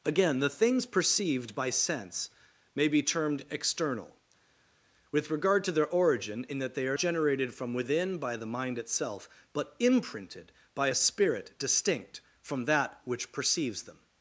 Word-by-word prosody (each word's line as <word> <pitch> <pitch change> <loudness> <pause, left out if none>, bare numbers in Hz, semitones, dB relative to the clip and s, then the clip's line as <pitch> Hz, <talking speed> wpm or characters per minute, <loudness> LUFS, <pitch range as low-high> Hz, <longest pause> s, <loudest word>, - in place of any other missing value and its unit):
Again, 155 -3 +3
the 145 +1 +3
things 235 - +2
perceived 170 - +2
by 130 +3 -2
sense 130 - 0 0.4
may 145 +2 +3
be 150 -1 +3
termed 150 -4 0
external, - - -2 1.0
with 150 +1 0
regard 195 +6 +2
to 185 - 0
their 155 -3 +2
origin 125 -10 +1
in 140 -1 -5
that 130 -1 -4
they 130 -1 -2
are 135 +1 0
generated 145 -7 +1
from 125 -2 -7
within 155 +10 -1
by 125 -6 -4
the 115 - -10
mind 125 +2 -4
itself, 115 - -3 0.3
but - - -5
imprinted 245 0 0 0.2
by - - +2
a - - +1
Spirit 425 +4 +2
distinct - - +1 0.2
from 135 -5 -5
that 150 -3 +1
which 125 -1 -5
perceives - - 0
them. - - -20
145 Hz, 155 wpm, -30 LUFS, 130-180 Hz, 1.0 s, Again